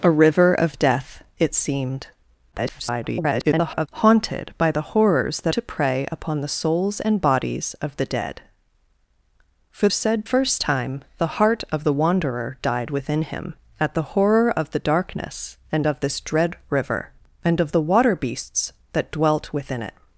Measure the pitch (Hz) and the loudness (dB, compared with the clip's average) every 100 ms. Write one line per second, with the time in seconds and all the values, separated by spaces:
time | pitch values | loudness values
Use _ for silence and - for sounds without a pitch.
0 | 180 156 156 156 180 - 165 - 139 127 | 4 6 6 6 4 4 -2 0 0 0
1 | - - - _ 165 - - 139 131 135 | -4 -18 -20 _ 0 0 -4 -4 -4 -6
2 | - _ _ _ _ - 113 - - 120 | -10 _ _ _ _ -8 -6 -6 -6 -6
3 | 113 113 156 - - 147 165 - 156 - | -4 -2 -2 0 2 2 0 -2 -6 2
4 | 214 226 - - - - 165 151 151 214 | 4 4 2 -8 -10 -2 0 0 -2 2
5 | 214 147 - - 165 160 - - 143 131 | 4 4 0 -2 -2 -2 -4 -2 0 0
6 | 139 156 - 151 143 - 160 170 196 202 | -4 -6 -4 -4 -4 -2 0 0 0 -2
7 | 220 208 151 131 123 123 - - 151 - | 0 2 2 2 0 -6 -8 -8 -8 -4
8 | 139 120 80 - - _ _ _ _ _ | -4 -2 -4 -10 -20 _ _ _ _ _
9 | _ _ _ _ _ _ _ - 208 - | _ _ _ _ _ _ _ 0 0 2
10 | 220 220 - 254 262 - - 139 123 135 | 0 -2 0 0 0 -2 -2 -2 -2 -8
11 | - - 165 - 214 226 - 151 151 139 | -12 -4 -4 2 2 2 -2 -2 0 2
12 | 160 185 160 120 120 123 139 120 120 139 | 2 2 0 -4 -6 -4 -4 -2 -2 -4
13 | 139 151 156 - - - _ - 156 - | -2 -2 -2 -6 -10 -14 _ -4 -2 -2
14 | 151 - 196 220 233 - 156 143 - 160 | -2 2 4 4 2 0 -2 -2 0 0
15 | 180 - - - - - - 156 151 143 | -2 -8 -10 -12 -16 -16 -4 0 0 0
16 | 139 - - 156 170 - - 139 - 110 | -4 -4 -2 0 0 -4 -4 -2 -2 -6
17 | - - _ _ 175 165 156 170 156 202 | -6 -18 _ _ 0 2 2 2 4 4
18 | 254 175 127 120 - - - _ _ 160 | 4 2 -4 -6 -6 -6 -6 _ _ -4
19 | - 151 156 151 - 147 139 127 107 - | -4 0 2 2 -2 -8 -6 -6 -6 -12
20 | _ | _